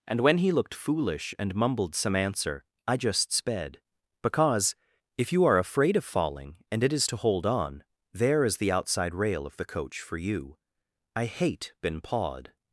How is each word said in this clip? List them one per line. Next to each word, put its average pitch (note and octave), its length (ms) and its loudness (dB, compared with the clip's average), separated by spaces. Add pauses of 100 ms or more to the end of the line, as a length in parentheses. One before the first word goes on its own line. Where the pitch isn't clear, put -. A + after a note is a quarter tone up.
and A#2 140 0
when D3+ 180 4
he F#3 120 2
looked C#3 220 0
foolish C3 640 -2
and G2 180 -4
mumbled A2 400 0
some G2+ 200 0
answer, F#2+ 480 -2 (240)
I B2 100 0
just A#2 340 0
sped, E2+ 480 -4 (420)
"Because A#2 540 2 (420)
if B2 140 -2
you F3+ 140 4
are A#2 120 8
afraid C#3 380 2
of - 80 2
falling, D2 540 -4 (140)
and A2+ 120 2
it C3+ 80 4
is D3 160 0
to A#2+ 100 -4
hold G2 280 2
on, D#2+ 380 -2 (300)
there C3+ 320 2
is G#2 120 0
the G2 140 2
outside F2 420 0
rail F2+ 320 0
of D2 120 -12
the F2 80 -4
coach - 360 -6
for - 160 -8
you; E2 400 -4 (580)
I A#2 100 0
hate A#2+ 560 -4
been D#2+ 200 -2
pawed." D2 520 -4 (200)